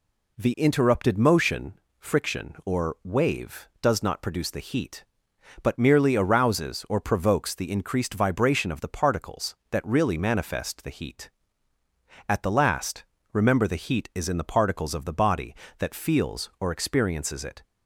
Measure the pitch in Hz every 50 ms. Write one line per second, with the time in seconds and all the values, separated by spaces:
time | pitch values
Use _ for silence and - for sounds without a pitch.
0 | _ _ _ _ _ _ _ - 98 123 120 - 151 151 139 151 127 120 120 -
1 | - 127 95 98 117 147 175 170 - - - 62 62 71 - _ _ _ _ _
2 | - - - 151 - - - - 101 - - - _ 95 92 87 85 80 - _
3 | _ 90 92 131 170 135 73 62 60 - - - - _ _ _ - 117 113 104
4 | - 104 78 - - - 80 87 82 - - 71 - - - 127 82 - - -
5 | - _ _ _ _ _ _ _ _ - - - - 117 - - 120 131 143 147
6 | 139 139 127 107 95 90 110 120 127 120 98 82 78 65 60 - - - 104 101
7 | _ - 117 92 82 107 101 82 - - - - 95 80 101 101 92 - - 127
8 | 120 - - - 104 98 90 - 113 131 147 - - 92 78 76 - - - -
9 | - 143 113 82 - - - - - - - _ _ _ - 101 - 107 113 147
10 | 165 123 87 78 90 110 117 87 80 - - 60 - - - - - 69 - -
11 | 76 69 - - - - _ _ _ _ _ _ _ _ _ _ _ _ _ _
12 | _ _ - - - - 104 - - 95 101 135 147 123 80 65 - - - -
13 | - _ _ _ _ _ - 107 104 123 131 127 110 87 87 85 - - 139 104
14 | - - _ 90 82 92 90 85 80 - - 113 107 95 92 - 82 76 82 78
15 | 69 82 78 - 107 104 92 73 65 60 - - - - _ _ 98 85 - -
16 | - - 160 135 87 62 53 - - - _ _ 98 90 85 - - - - 139
17 | 113 95 82 76 71 - 73 69 71 64 - - _ _ _ _ _